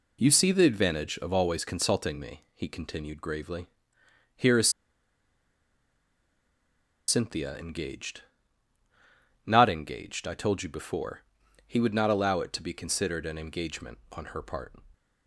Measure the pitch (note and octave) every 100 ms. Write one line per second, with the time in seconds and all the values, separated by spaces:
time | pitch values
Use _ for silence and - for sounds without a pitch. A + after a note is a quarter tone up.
0 | _ _ B2 C#3+ F#3 F#3+ E3+ G2+ F#2+ D#2
1 | D2 - F2 F#2 F2 E2+ - F#2 - G2
2 | - D2 B1 - _ _ E2+ - D#2+ E2
3 | D2+ D2+ E2 D#2 D#2 E2+ F2 _ _ _
4 | _ _ _ _ B2+ A#2+ A2 - _ _
5 | _ _ _ _ _ _ _ _ _ _
6 | _ _ _ _ _ _ _ _ _ _
7 | - B2 A2+ E2+ C#2 D2 E2 D#2+ C#2 -
8 | - - - _ _ _ _ _ _ _
9 | _ _ _ _ - A2 A#2 E2 D2 B1
10 | - - - - G#2+ G2 E2+ D#2 - E2+
11 | - - _ _ _ _ _ A#2 A#2 G#2+
12 | G#2+ G#2 G2 F#2 D#2 - E2+ E2+ E2+ -
13 | F#2+ E2 D#2+ D#2+ D#2+ F2 E2 - B1 A#1
14 | - - D#2 D#2+ - C#2+ - - - _
15 | _ _